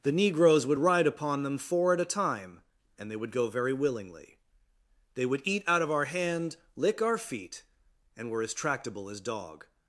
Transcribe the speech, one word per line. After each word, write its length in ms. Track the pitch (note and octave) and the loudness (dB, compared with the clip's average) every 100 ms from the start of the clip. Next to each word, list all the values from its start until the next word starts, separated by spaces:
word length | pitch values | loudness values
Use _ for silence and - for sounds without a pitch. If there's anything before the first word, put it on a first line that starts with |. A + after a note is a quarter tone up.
The 80 | C#3 | 2
negroes 540 | D#3+ G3+ D#3 E3+ D#3 | 2 2 6 8 8
would 140 | B2+ C#3+ | 4 2
ride 300 | F3 F3 D3+ | 4 4 2
upon 360 | - D3 C#3+ | 0 -2 -2
them 140 | C#3 C#3 | -2 -4
four 360 | - F3 F3+ | -2 0 2
at 60 | F3 | 2
a 60 | F3 | 0
time, 560 | G3+ F3+ A2+ F#2 F2 _ _ _ - | 0 -2 -2 -8 -18 _ _ _ -14
and 140 | G#2+ | -8
they 40 | G#2+ | -6
would 160 | A2+ | -4
go 180 | B2 A#2 | -2 0
very 240 | B2 B2 | 0 -2
willingly. 640 | C3+ C#3+ A#2 F#2+ E2 - _ _ _ _ _ _ _ _ - | 0 0 -2 -10 -16 -20 _ _ _ _ _ _ _ _ -4
They 100 | B2+ | -2
would 160 | C#3 | 0
eat 200 | G3 G3 F3 | -2 -2 2
out 140 | F3 | 2
of 100 | D#3 | 2
our 140 | D3+ C#3 | 0 0
hand, 500 | F3+ F3 E3+ E3 - _ - | -2 -2 -2 -4 -8 _ -2
lick 260 | E3+ A3 | 0 0
our 160 | A3+ A3+ | -2 -2
feet, 460 | - A#2 F#2 - _ _ _ _ _ - | -6 -10 -10 -18 _ _ _ _ _ -12
and 140 | A#2 | -6
were 120 | A2+ | -4
as 120 | A2 | -4
tractable 560 | - D3+ C3+ A#2+ G2+ G2 | -4 -4 -4 -6 -10 -12
as 100 | G#2 | -10
dog. 460 | G2 A2 F2 D#2 - _ | -8 -8 -10 -18 -20 _